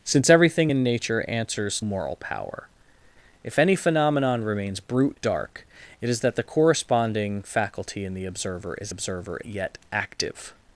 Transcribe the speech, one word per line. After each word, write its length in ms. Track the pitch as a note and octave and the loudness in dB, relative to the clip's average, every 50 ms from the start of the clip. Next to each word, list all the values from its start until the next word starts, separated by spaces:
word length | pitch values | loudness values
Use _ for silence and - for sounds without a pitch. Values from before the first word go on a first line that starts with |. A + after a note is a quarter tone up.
| _ | _
Since 260 | - - C#3+ C3+ - | 2 2 4 8 8
everything 420 | E3 E3 F3 D#3+ - - D#3+ D3+ | 8 8 8 4 4 2 2 2
in 140 | C#3 C3+ | 2 2
nature 420 | B2+ B2 A#2+ A#2 - - A#2 A2 - - | 2 2 0 0 -2 -2 -2 -2 -2 -2
answers 520 | A#2 A#2 A2+ - - - G#2 G2+ - - | -2 -4 -2 -4 -4 -4 -4 -4 -4 -4
a 40 | |
moral 340 | A2 G#2 G2 F#2+ E2 C2+ - _ | -4 -2 -2 -2 -4 -4 -6 _
power, 480 | - - - G1+ G1+ G1+ - - - - _ _ _ _ _ _ _ - _ - _ - _ _ | -8 -8 -8 -8 -8 -10 -10 -14 -16 -20 _ _ _ _ _ _ _ -20 _ -20 _ -20 _ _
if 160 | - B2+ - - | -14 -2 2 4
any 160 | D3+ F#3 F#3+ | 4 4 4
phenomenon 680 | - - F3 D#3+ D#3 D3+ D3+ D3 C#3 C3+ C3 B2 A#2+ | 4 2 2 2 4 4 4 4 2 2 2 0 0
remains 380 | A2 G#2+ G#2 G2+ G2 G2 G2 - | 0 -2 -2 -2 -2 -4 -6 -8
brute 360 | - - A#2+ C3 C3+ - - _ | -6 0 2 2 2 2 0 _
dark 440 | - A2+ F#2 D2 G#1+ - _ - - _ - - - - - _ | -2 0 0 0 -4 -8 _ -20 -20 _ -20 -20 -20 -20 -14 _
it 80 | A2 A#2+ | -2 -2
is 100 | A#2+ A2+ | -2 2
that 160 | - B2 - | 0 0 0
the 80 | - A#2 | 0 -6
corresponding 1000 | - - D#3 D#3 E3 D#3+ - - - B2+ A#2 A2+ A2+ G#2 G#2+ G#2 G#2 G2+ G2+ | 0 2 4 4 4 4 2 2 2 2 2 2 0 0 -2 -2 -2 -4 -6
faculty 640 | G2 - - A#2 G#2 G2 - - G2 - - G#2 G2 | -8 -2 -2 -2 -2 -2 -4 -10 -10 -8 -8 -8 -6
in 80 | F#2+ F#2+ | -6 -6
the 120 | F#2 F#2 | -6 -6
observer 500 | F#2 F#2 - - G2 F#2 F2+ - F2+ - - | -8 -8 -6 -6 -6 -6 -6 -8 -8 -8 -8
is 120 | G#2 G2+ | -8 -10
observer 500 | - - - - F#2+ F2+ F2 - E2+ - - | -10 -8 -6 -6 -6 -6 -6 -8 -8 -8 -8
yet 320 | A#2 G2+ G2 F#2 - - - _ _ | -8 -6 -6 -6 -6 -8 -12 _ _
active. 600 | - G#2 G2+ - - - - - - - - - - _ _ _ _ | -4 -4 -4 -6 -6 -6 -6 -6 -6 -12 -16 -20 -20 _ _ _ _